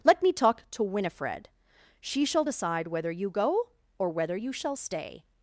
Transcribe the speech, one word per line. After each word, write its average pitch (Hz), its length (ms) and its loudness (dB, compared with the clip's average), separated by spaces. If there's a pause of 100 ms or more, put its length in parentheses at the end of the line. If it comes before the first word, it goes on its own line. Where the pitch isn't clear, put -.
"Let 359 200 6
me 370 80 6
talk 233 400 2
to - 120 -2
Winifred. 175 640 -4 (500)
She - 260 0
shall 311 200 2
decide 170 460 -2
whether 165 220 -2
you 185 200 -4
go 294 400 0 (280)
or 185 120 0
whether 165 260 -2
you 240 180 -6
shall 277 240 -4
stay." 151 500 -10 (180)